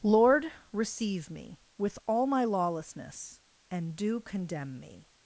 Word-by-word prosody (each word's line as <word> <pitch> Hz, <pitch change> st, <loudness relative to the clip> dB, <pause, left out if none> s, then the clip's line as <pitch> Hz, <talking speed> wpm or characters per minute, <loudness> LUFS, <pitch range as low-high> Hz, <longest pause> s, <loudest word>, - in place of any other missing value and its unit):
"Lord, 245 Hz, +9 st, +7 dB, 0.2 s
receive 205 Hz, -5 st, -3 dB
me, 160 Hz, -, -14 dB, 0.2 s
with 205 Hz, 0 st, -2 dB
all 225 Hz, +3 st, +3 dB
my 270 Hz, -2 st, +3 dB
lawlessness, 175 Hz, -7 st, -3 dB, 0.3 s
and 170 Hz, -3 st, -5 dB
do 215 Hz, +6 st, -1 dB
condemn 170 Hz, -, -7 dB
me. -, -, -20 dB
205 Hz, 125 wpm, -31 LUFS, 170-225 Hz, 0.3 s, Lord